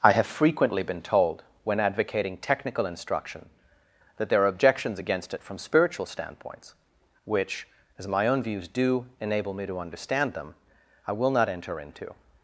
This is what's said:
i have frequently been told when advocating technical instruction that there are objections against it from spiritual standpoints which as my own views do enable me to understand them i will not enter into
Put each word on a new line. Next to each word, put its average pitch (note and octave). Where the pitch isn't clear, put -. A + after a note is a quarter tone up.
i G#2
have A2
frequently C3+
been F2
told F#2
when G#2+
advocating G2+
technical B2
instruction -
that G#2
there G#2
are G2
objections G#2+
against F#2
it -
from G2
spiritual E3
standpoints -
which G2+
as F#2
my G2
own C3
views G2+
do B2+
enable G#2
me G2
to F#2
understand F2+
them D#2
i G#2
will A#2+
not A#2
enter F2
into -